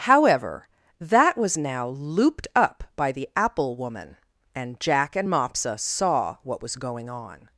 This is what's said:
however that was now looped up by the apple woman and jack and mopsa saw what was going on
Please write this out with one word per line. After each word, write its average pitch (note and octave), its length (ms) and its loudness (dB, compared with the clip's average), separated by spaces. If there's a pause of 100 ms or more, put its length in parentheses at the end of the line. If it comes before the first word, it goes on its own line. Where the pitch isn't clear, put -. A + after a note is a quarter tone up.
however E3+ 600 4 (320)
that A#3 380 4
was G3 220 0
now B2+ 280 -4
looped D3+ 680 0
up - 300 2 (100)
by C#3 160 0
the C3+ 240 -8
apple D#3+ 400 0
woman A2+ 420 -10 (380)
and B2 240 -8
jack C#3+ 360 2
and G3 140 -2
mopsa B2+ 500 -2
saw C3+ 680 -2
what B2+ 200 -8
was A#2+ 140 -10
going A#2+ 320 -10
on A2+ 380 -16 (100)